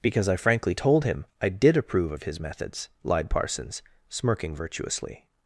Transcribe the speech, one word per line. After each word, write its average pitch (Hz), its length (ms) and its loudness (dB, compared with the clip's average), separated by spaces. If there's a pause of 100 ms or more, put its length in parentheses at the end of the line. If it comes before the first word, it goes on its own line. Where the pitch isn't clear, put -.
"Because 104 280 2
I 95 60 4
frankly 113 400 2
told 147 300 4
him 73 200 -4 (160)
I 98 80 0
did 131 280 6
approve 85 340 0
of 73 120 -10
his 78 160 -8
methods," - 500 -10 (140)
lied 82 280 0
Parsons, - 520 -2 (260)
smirking 101 460 -2
virtuously. - 720 -8 (200)